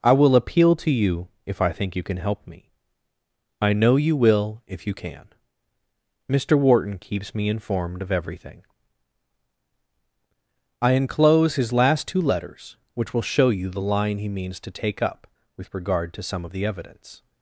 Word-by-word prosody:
I 120 - +7
will 140 -1 +6
appeal 170 +7 +5
to 160 - -3
you 95 - 0 0.2
if 100 -2 -7
I 90 -2 +2
think 95 +2 -6
you 90 - -2
can 90 +1 -6
help 100 +3 -5
me. - - -19 0.9
I 105 0 +3
know 115 +5 +5
you 155 +2 +2
will 110 -3 +2
if 95 +1 -12
you 100 - -3
can. - - -12 1.0
Mister 140 +3 +2
Wharton 120 -7 +3
keeps 100 +2 -8
me 105 -1 -2
informed 95 -4 -4
of 95 0 -7
everything. 90 -3 -6 2.2
I 125 +1 +4
enclose 155 +4 +4
his 125 -3 -2
last 130 +5 +3
two 185 - -1
letters, 145 -6 -4 0.2
which 115 -1 -5
will 120 - 0
show 130 +2 +3
you 95 -4 -2
the 95 +1 -7
line 105 +1 -1
he 105 0 -6
means 95 -3 -7
to - - -12
take - - -4
up - - -4 0.3
with - - -14
regard 90 -3 -3
to - - -10
some 90 -2 -6
of 85 - -12
the 95 +1 -5
evidence." 100 -5 -9
105 Hz, 170 wpm, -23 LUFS, 95-130 Hz, 2.2 s, I